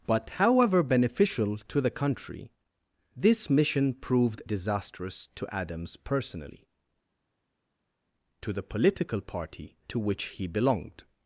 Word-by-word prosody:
But, 110 -1 0
however 220 -3 +5
beneficial 125 - +2
to 110 +7 -2
the 125 -3 +1
country, 140 -4 -5 0.6
this 215 - +4
mission 140 -2 +3
proved 125 -3 0
disastrous 95 -2 -4
to - - -7
Adams 85 -4 -6
personally, 90 - -5 1.8
to - - -4
the - - -5
political - - +1
party - - -10
to 120 - -3
which 100 -3 -2
he 95 - -5
belonged. 105 - -1
120 Hz, 110 wpm, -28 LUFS, 100-140 Hz, 1.8 s, however